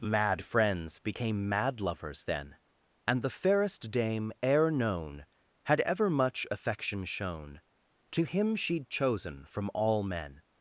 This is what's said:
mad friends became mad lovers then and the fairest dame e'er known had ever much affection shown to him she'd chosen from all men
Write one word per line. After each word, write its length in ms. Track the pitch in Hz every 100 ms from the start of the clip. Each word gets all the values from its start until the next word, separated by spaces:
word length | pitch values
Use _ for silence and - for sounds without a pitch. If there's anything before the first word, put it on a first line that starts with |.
mad 400 | 104 107 107 90
friends 540 | - 120 107 90 80 -
became 500 | 110 - 117 104 101
mad 320 | 101 123 120
lovers 440 | 95 82 78 71
then 340 | - 78 71 - _ _ _ _ -
and 140 | 123
the 80 | 127
fairest 640 | - 185 202 202 - 113
dame 420 | 120 113 110 110 -
e'er 260 | 127 147 160
known 560 | 151 113 90 78 71 - _ _ _
had 160 | - 147
ever 280 | - 185 208
much 380 | 147 127 - -
affection 520 | 104 - 107 - 101
shown 560 | 90 - 98 80 73 73 _ _ _ _ _
to 100 | -
him 340 | 160 185 214
she'd 360 | 220 - 170 131
chosen 540 | - 135 104 - 71
from 260 | 76 - 101
all 300 | - 110 107
men 400 | 101 87 73 71 _ _